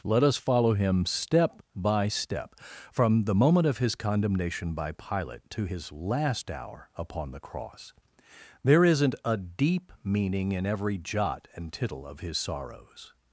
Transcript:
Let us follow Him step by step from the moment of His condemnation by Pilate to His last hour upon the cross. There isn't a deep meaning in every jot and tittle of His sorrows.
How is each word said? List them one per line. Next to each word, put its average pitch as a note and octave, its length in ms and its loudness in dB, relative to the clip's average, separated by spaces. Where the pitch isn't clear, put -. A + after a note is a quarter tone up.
Let A2+ 200 4
us C#3+ 140 4
follow A#2+ 360 4
Him F#2+ 320 4
step - 560 0
by G#2 320 0
step - 480 -6
from A2 340 4
the G2+ 100 2
moment D#3+ 320 6
of C#3 100 2
His B2 180 0
condemnation F#2+ 800 -2
by D#2 180 -4
Pilate D#2 600 -6
to G#2+ 140 -4
His F2 280 -6
last A2+ 600 -4
hour G#2+ 440 -12
upon D#2+ 360 -8
the C2+ 100 -12
cross. - 520 -12
There D#3+ 220 6
isn't C#3+ 300 4
a A2+ 120 0
deep C3+ 560 -4
meaning G2 500 0
in F#2 140 -2
every G2+ 320 -4
jot F2 560 -4
and E2+ 180 -10
tittle C#2+ 340 -6
of D2 140 -14
His E2+ 160 -8
sorrows. - 760 -10